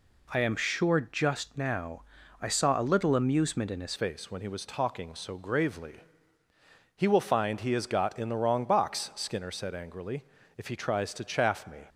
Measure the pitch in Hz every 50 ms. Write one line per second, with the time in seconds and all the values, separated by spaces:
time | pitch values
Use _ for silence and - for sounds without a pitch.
0 | _ _ _ _ _ - - 127 120 113 110 - - - - - 180 170 170 160
1 | 120 - - - 151 147 139 - - - - 139 135 135 120 95 85 82 82 -
2 | - - - - - - - - 117 110 - - - 143 135 113 120 131 180 196
3 | 190 160 135 123 127 131 139 151 156 147 - 123 110 98 98 90 90 85 - -
4 | 113 92 76 - - - 101 92 101 101 98 95 - - - - 131 123 - -
5 | 87 80 82 - - - 95 92 90 95 117 147 165 147 110 - 85 78 - -
6 | - - _ _ _ _ _ _ _ _ _ _ _ _ - - _ _ _ -
7 | 185 202 208 180 - - 127 113 107 104 107 104 120 123 120 120 107 - - 98
8 | 92 107 - - 113 113 117 110 113 117 120 123 123 117 202 202 101 82 - -
9 | - - - - - - - 101 90 90 - - 104 95 90 87 87 85 80 92
10 | 87 98 127 143 - _ _ _ - _ _ - - - 123 - - - 110 101
11 | 101 - - - 110 - - - 123 110 98 - - - 76 73 71 - _